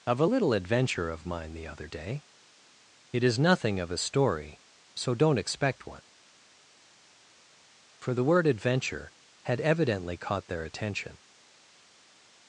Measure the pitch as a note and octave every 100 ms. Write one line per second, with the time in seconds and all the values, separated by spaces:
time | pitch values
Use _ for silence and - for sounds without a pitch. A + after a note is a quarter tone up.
0 | - B2 E3 C4 F#3 G#2 F2+ A#2 B2+ -
1 | E2 E2 F2 E2+ D#2 D#2+ D#2+ D2+ D#2+ D#2+
2 | E2+ C#3+ - - - _ _ _ _ _
3 | - B2 B2 A#2 E3 F#3 A#2 F#2+ E2+ F2
4 | - C#3 C3 D#2+ D2 - - _ _ -
5 | - A#2 D#3 B2 - - C#3 - - -
6 | - - _ _ _ _ _ _ - -
7 | - - - - - - _ _ _ -
8 | - B2 C3 F3+ D#3+ A2+ B2 B2+ - C#2+
9 | C#2+ - _ _ - B2+ D3+ D#3+ C#3 G2+
10 | F2 F2 - G2 - E2+ D#2+ - G#2+ G2
11 | - - _ - - _ - - - _
12 | - - - _